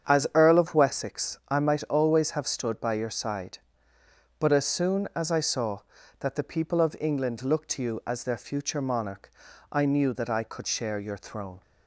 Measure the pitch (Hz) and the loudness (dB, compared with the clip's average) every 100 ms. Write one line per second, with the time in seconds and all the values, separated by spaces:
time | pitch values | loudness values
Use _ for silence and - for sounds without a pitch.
0 | - 143 131 160 160 170 165 156 135 - | 4 2 4 6 8 6 4 4 4 2
1 | 104 - - - _ 143 147 147 - 151 | -8 -6 -8 -8 _ 0 2 0 0 0
2 | 156 160 151 151 131 - 120 110 117 110 | 4 2 2 -4 -4 -4 -4 -2 -2 -2
3 | 110 - 117 104 92 - _ _ _ _ | -4 -6 -6 -6 -8 -16 _ _ _ _
4 | _ _ _ _ 151 143 - - 180 196 | _ _ _ _ 2 4 2 0 0 0
5 | 202 - 160 165 147 135 110 101 _ - | -2 -4 -2 0 0 -2 -2 -4 _ -20
6 | - _ 139 - - 160 160 170 165 - | -20 _ -4 -4 -4 -4 0 2 2 0
7 | 156 143 131 117 131 156 - - 120 113 | -2 0 -2 -2 -2 -2 -2 -4 -2 -4
8 | - 120 - 117 - 143 - 151 131 123 | -4 -4 -4 -6 -4 -6 -4 -4 -2 -2
9 | 104 98 - _ - - _ 147 143 143 | -2 -8 -16 _ -20 -20 _ 0 2 2
10 | 139 120 117 113 113 - 104 - 113 104 | 2 0 -2 -2 -2 -8 -6 -4 -4 -4
11 | 101 101 - 110 98 92 _ _ | -6 -8 -8 -10 -10 -12 _ _